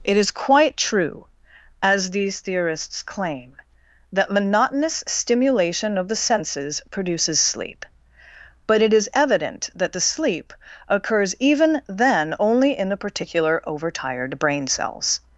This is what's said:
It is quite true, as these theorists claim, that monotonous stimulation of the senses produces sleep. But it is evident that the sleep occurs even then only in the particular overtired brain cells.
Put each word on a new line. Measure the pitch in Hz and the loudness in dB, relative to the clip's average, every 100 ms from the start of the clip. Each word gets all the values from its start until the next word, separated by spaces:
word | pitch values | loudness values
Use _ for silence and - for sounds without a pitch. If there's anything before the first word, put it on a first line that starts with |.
It | - 202 | 2 2
is | 202 | 0
quite | - - 269 311 - | -2 4 6 4 0
true, | - 214 160 - - _ _ - - _ | -2 0 -2 -4 -20 _ _ -20 -20 _
as | 196 196 190 | 2 2 0
these | 196 196 190 | -2 -2 -4
theorists | - 185 170 160 - - | -4 -2 -2 -4 -8 -12
claim, | - - 180 139 127 - _ _ _ _ _ | -12 -6 -6 -6 -12 -20 _ _ _ _ _
that | 190 - | -2 0
monotonous | 202 202 208 254 277 320 - - | 0 2 2 2 0 -2 -4 -4
stimulation | - - 240 269 247 170 170 214 196 | -4 0 2 4 2 2 0 -2 -4
of | 185 | -2
the | |
senses | 214 - 165 156 143 143 151 - | -4 0 0 -2 -6 -6 -8 -8
produces | - 185 165 - 156 | -6 -4 -2 0 0
sleep. | - - - - - _ _ _ - - - _ | 0 -2 -10 -12 -20 _ _ _ -20 -20 -20 _
But | - 214 | 0 4
it | 220 | 6
is | 214 208 | 4 2
evident | 254 294 190 147 - - | 0 2 2 0 -8 -12
that | 170 180 | -4 -4
the | 180 | -2
sleep | - - 311 165 - - - - - | -4 0 -2 -2 -8 -20 -20 -20 -2
occurs | 202 - 214 196 - | -2 2 0 0 0
even | 269 294 320 302 - | 2 4 4 2 -4
then | 190 262 185 156 156 | 0 2 4 0 0
only | 208 240 277 269 | 2 4 2 0
in | 190 | -2
the | 196 | -2
particular | - - - 170 156 160 - | -6 -6 -4 0 2 0 -2
overtired | 151 165 - 131 123 131 139 | -6 -6 -6 -6 -6 -6 -2
brain | 156 143 135 | 0 0 -2
cells. | - - - - - _ | -2 -4 -4 -6 -6 _